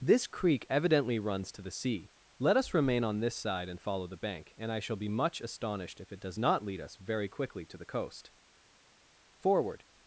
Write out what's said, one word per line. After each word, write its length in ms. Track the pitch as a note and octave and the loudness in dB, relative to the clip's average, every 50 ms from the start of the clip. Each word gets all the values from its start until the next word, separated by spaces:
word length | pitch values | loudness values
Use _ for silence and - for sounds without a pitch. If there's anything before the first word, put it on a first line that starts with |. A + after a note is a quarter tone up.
| C3 | 6
"This 220 | C#3 A3 B3+ - | 6 6 6 4
creek 400 | - - - - F3 D3 B2+ - - | -2 -4 2 4 4 4 4 2 0
evidently 480 | B2+ D3 D#3 F3 D#3+ D3 C3 A#2 A#2+ A2 | 0 2 4 6 6 6 6 4 0 0
runs 340 | G2+ G#2 G2 G2 F#2 - | 2 0 0 0 -2 -4
to 80 | - - | -8 -10
the 100 | F2+ F#2 | -10 -10
sea. 400 | - - - C3 A#2 F2+ E2 - _ - - - - - | -8 -2 0 0 0 0 -4 -10 _ -20 -20 -20 -6 0
Let 180 | B2+ D#3 G#3+ | 2 4 4
us 160 | B3+ B3+ - | 4 2 2
remain 320 | - E3+ C#3+ C3 B2 A#2+ A#2+ | 2 4 4 4 4 4 4
on 160 | A2 G#2 G#2 | 2 2 2
this 160 | A2+ A#2 - | 0 0 -2
side 320 | - - A2 F#2+ F2+ F2+ F2+ | -2 -4 -2 -2 -2 -4 -6
and 100 | F2+ F2 | -8 -6
follow 280 | - G#2 G2 F#2+ F#2 | -4 -4 -2 -2 -4
the 100 | F2 F#2 | -6 -8
bank, 380 | E2+ - G#2+ F#2+ D#2+ D#2+ - - | -6 -6 -6 -6 -6 -10 -16 -12
and 160 | - A2+ A2+ | -8 -6 -4
I 80 | A2+ A2 | -4 -4
shall 160 | - - A2+ | -4 -4 -4
be 140 | G2 G#2 G#2 | -4 -2 -2
much 320 | G#2 A2+ C#3 E3+ - - | 0 0 0 -2 -2 -6
astonished 580 | B2 A#2 - - A#2+ A2 G#2 G2 F2+ E2+ - - | -10 -10 -8 -6 -4 -4 -2 -4 -6 -8 -10 -14
if 100 | F#2+ - | -14 -14
it 100 | G2+ F#2+ | -12 -10
does 180 | - F#2+ F2 | -10 -8 -4
not 280 | G#2+ A#2 D3 F#3 C#3 G#2+ | 0 2 2 2 2 0
lead 140 | G#2 F#2+ E2+ | -4 -6 -6
us 160 | D2 - - | -8 -10 -12
very 320 | - F#2+ G2 A2 A2 G#2 | -14 -6 -4 -2 -2 -2
quickly 380 | F#2+ - - C#3 B2 - F#2+ E2 | -4 -4 -6 -6 -6 -6 -10 -10
to 120 | - - | -10 -12
the 80 | E2+ E2+ | -16 -12
coast. 460 | - - A#2+ F#2 - - - - - _ _ _ _ _ _ _ _ _ _ _ _ _ _ _ _ _ _ _ _ _ | -6 -4 -4 -4 -4 -8 -16 -18 -20 _ _ _ _ _ _ _ _ _ _ _ _ _ _ _ _ _ _ _ _ _
Forward!" 480 | _ - F#3+ G3 F3 B2+ G2 D#2+ - - _ _ - _ | _ 2 4 4 4 2 0 -4 -8 -14 _ _ -20 _